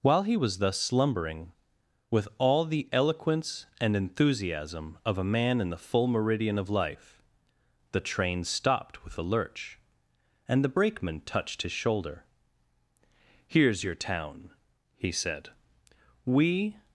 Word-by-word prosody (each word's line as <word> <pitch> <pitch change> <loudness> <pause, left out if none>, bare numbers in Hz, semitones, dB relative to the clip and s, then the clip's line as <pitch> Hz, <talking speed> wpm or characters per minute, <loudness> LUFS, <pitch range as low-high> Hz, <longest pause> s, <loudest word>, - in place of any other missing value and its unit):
While 150 +7 +6
he 230 +3 +2
was 110 - +1
thus 95 -1 +1
slumbering, 90 - 0 0.6
with 110 -3 +2
all 135 +5 +5
the 155 -3 -2
eloquence 160 +3 +1
and 110 -3 +2
enthusiasm 90 - -1
of 105 -4 0
a - - -1
man 120 +5 +2
in 90 - -2
the 85 - -6
full 120 +8 +1
meridian 110 -2 +1
of 100 0 -3
life, 100 -3 -3 0.7
the - - 0
train 90 -1 -1
stopped 85 - 0
with - - -16
a - - -3
lurch, - - -3 0.7
and 135 +2 +3
the 135 - -3
brakeman 95 - 0
touched - - -3
his - - -3
shoulder. 105 -6 -2 1.2
"Here's 125 - +5
your 95 -3 -3
town," 80 -5 -6 0.5
he - - -3
said. - - -3 0.8
"We 175 +11 +3
110 Hz, 135 wpm, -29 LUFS, 90-140 Hz, 1.2 s, While